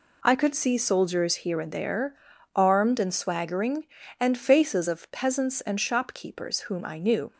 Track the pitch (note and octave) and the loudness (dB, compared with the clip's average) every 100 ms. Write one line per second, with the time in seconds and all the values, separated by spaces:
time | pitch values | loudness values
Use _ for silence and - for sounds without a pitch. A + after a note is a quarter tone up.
0 | _ _ - C4 D4 D4 B3+ B3 - F#3 | _ _ 0 2 2 0 0 0 2 2
1 | F#3 F3+ E3+ - F3 E3 D#3+ D#3+ - F#3 | 2 0 0 -2 -2 -4 -4 -6 -4 -4
2 | C#4 - - - _ - F#3+ G3 A3 B3 | -4 -8 -20 -20 _ 2 4 4 2 2
3 | F#3 - - E3+ E3+ F3+ A#3 D4 - - | 0 0 -2 -4 -4 -2 -2 -4 -8 -20
4 | - - B3+ B3 - D4 D#4 F#3 E3+ E3 | -20 -2 0 0 6 6 6 0 0 -4
5 | - - C4 C4 C4 - - G3+ - A#3+ | -8 -4 -2 0 -2 -2 -2 -4 0 -2
6 | B3 - - - - - - F3+ - D#3+ | -4 -12 -14 -10 -6 -6 -4 -6 -6 -4
7 | F#3+ G#3 C#3 | 0 0 -2